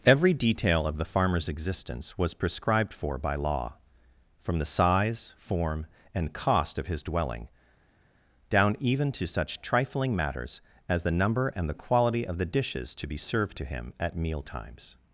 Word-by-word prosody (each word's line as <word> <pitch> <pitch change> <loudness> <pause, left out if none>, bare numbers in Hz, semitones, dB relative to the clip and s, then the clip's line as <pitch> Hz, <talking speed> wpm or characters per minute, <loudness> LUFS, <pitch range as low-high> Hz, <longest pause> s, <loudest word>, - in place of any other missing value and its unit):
Every 145 +9 +8
detail 110 - +3
of 75 0 -3
the 80 - -2
farmer's 90 -3 +2
existence 80 -6 -3
was - - +1
prescribed 110 -2 +1
for 70 -3 -5
by 70 +1 -2
law, 75 -2 -3 0.6
from 85 - -2
the 75 - -1
size, 95 +7 +3
form, 80 -5 -3 0.3
and 80 - -2
cost - - +1
of - - -4
his - - -4
dwelling, - - -3 1.0
down 105 +2 +5
even 140 +2 +1
to 95 - -4
such 85 - -2
trifling 130 0 +1
matters 70 -8 -3 0.3
as 85 -2 +1
the 85 - 0
number 110 +10 +2
and 90 -8 -4
the 75 - -6
quality 120 -1 +3
of 90 -2 -5
the 90 - 0
dishes 80 - -2
to - - -6
be 75 0 -7
served - - 0
to - - -6
him - - -8
at 85 0 -3
meal 80 -3 -3
times. - - -12
90 Hz, 170 wpm, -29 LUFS, 75-115 Hz, 1.0 s, Every